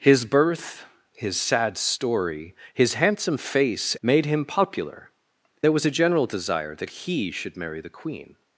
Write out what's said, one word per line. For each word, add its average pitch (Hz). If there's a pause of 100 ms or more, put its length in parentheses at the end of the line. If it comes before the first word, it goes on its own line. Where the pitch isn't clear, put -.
His 135
birth, 151 (280)
his 98
sad 113
story, 90 (180)
his 123
handsome 170
face, 131
made 143
him 151
popular; 98 (540)
there 156
was 151
a 156
general 160
desire 80
that -
he 123
should -
marry 80
the 85
Queen. 82 (220)